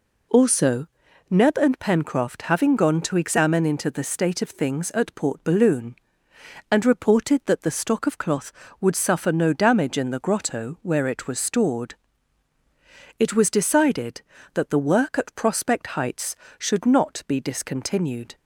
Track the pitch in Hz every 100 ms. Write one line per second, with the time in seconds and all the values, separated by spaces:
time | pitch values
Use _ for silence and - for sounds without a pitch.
0 | _ _ _ 240 254 - 139 120 151 _
1 | _ _ _ 185 262 - 285 254 - 170
2 | 151 139 123 - - 175 285 254 160 160
3 | - 185 160 170 156 165 160 147 147 139
4 | 139 - 180 180 226 - 139 139 175 226
5 | 233 - 147 - - 180 233 135 117 120
6 | _ _ _ _ - - _ 214 240 247
7 | - 220 - 285 - 175 160 - - 226
8 | - - - 143 - - - - 190 180
9 | - 175 185 160 165 147 208 240 139 143
10 | 127 127 175 202 - 120 113 170 190 151
11 | 131 123 - 123 - 240 196 120 120 -
12 | _ _ _ _ _ _ _ _ _ -
13 | - _ 220 214 208 208 190 302 302 202
14 | 117 - _ - - - 151 147 139 196
15 | 277 - - - 226 - - 233 - -
16 | 127 - - - - _ - 202 240 262
17 | - - - 139 139 131 - 131 - 196
18 | 160 120 120 -